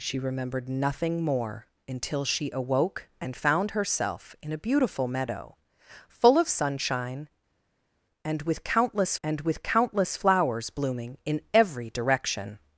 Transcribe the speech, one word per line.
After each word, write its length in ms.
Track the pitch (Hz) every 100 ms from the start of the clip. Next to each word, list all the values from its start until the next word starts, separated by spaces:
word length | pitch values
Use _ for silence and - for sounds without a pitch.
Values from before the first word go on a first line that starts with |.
She 160 | - 131
remembered 500 | 131 131 127 131 127
nothing 540 | 131 139 139 165 170
more 460 | 160 131 113 107 - _ -
until 380 | 127 - 147
she 240 | 143 - 147
awoke 540 | 131 127 135 180 - - _
and 140 | 160
found 360 | 123 147 160 202
herself 640 | 214 202 - 101 90 - -
in 100 | 151
a 60 | 156
beautiful 500 | 220 277 254 - 127
meadow, 500 | 131 127 98 58 - _ _ _ - -
full 300 | _ 233 285
of 100 | 330
sunshine, 800 | - 143 139 - 127 123 131 151 _ _ _ _ _ _ _ _ _
and 180 | 156 156
with 220 | 151 156
countless 520 | - 226 240 208 185 -
and 180 | 156 151
with 220 | 160 156
countless 520 | - 226 240 202 180
flowers 560 | - 196 190 151 113 -
blooming 460 | - 139 123 120 135
in 160 | - 151 _
every 360 | 220 208 127 113
direction. 720 | 120 120 131 - - 104 107 _